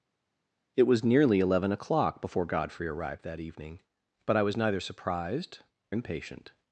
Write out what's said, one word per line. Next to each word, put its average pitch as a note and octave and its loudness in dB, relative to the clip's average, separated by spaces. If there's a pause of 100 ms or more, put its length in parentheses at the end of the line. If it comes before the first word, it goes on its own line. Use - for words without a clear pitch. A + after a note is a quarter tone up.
(760)
It B2+ 6
was A#2 4
nearly A#2 6
eleven F#2 2
o'clock A#2+ -2
before F#2 -4
Godfrey E2 -4
arrived D2+ -8
that E2 -10
evening, D#2+ -14 (460)
but A2 2
I G#2+ 4
was G2+ 0
neither G#2+ 0
surprised F#2 -6 (320)
impatient. E2+ -8 (200)